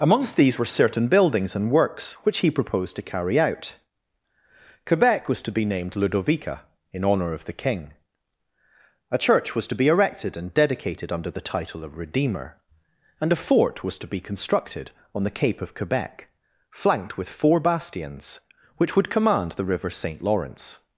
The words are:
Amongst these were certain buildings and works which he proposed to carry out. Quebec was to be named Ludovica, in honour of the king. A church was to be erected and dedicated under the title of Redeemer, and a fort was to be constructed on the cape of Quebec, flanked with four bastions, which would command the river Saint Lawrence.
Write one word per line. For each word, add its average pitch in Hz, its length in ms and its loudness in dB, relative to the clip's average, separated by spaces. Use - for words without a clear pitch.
Amongst 226 340 4
these 135 220 6
were - 240 2
certain 120 260 2
buildings 127 480 2
and 104 140 0
works - 440 0
which 214 140 2
he 175 100 4
proposed 104 460 -2
to - 80 -6
carry 92 360 -2
out. - 360 -2
Quebec 220 420 2
was 127 140 0
to 113 80 0
be 110 120 0
named 92 320 -2
Ludovica, 101 680 0
in 92 140 -4
honour 95 280 2
of 78 120 -10
the - 80 -8
king. 85 400 -6
A 123 80 0
church - 400 2
was 113 100 0
to 117 80 -2
be 131 140 4
erected 165 480 0
and 87 180 -8
dedicated 131 560 0
under 85 200 -4
the - 180 -8
title 82 340 -6
of 76 140 -12
Redeemer, 85 640 -4
and 165 140 0
a 165 60 0
fort - 440 2
was - 160 -4
to - 80 -10
be 95 140 -6
constructed - 720 -4
on 196 120 -2
the - 120 -4
cape 123 240 0
of - 140 -8
Quebec, - 540 -6
flanked 139 460 -2
with 95 120 -6
four 160 300 2
bastions, 95 800 -2
which - 180 0
would 196 160 2
command 185 420 2
the 98 140 -4
river 90 240 -2
Saint 78 300 -4
Lawrence. 90 580 -4